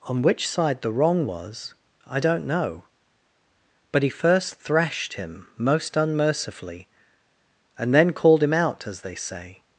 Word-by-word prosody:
On 125 -1 -3
which 145 - +2
side 150 -7 -1
the 115 - -3
wrong 160 +7 +2
was, 95 +1 -9 0.3
I 135 - -3
don't 165 +2 0
know. 140 - -3 1.1
But 145 - +3
he 140 - +2
first 180 +6 +1
thrashed 160 +2 -1
him 85 -4 -12
most 140 +9 0
unmercifully, 150 - -2 0.9
and 120 +3 -1
then 165 +4 +7
called 160 -1 +5
him 150 +1 +3
out, 165 -1 0
as 100 -3 -10
they 95 -2 -10
say. 90 +1 -10
145 Hz, 145 wpm, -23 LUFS, 100-160 Hz, 1.1 s, then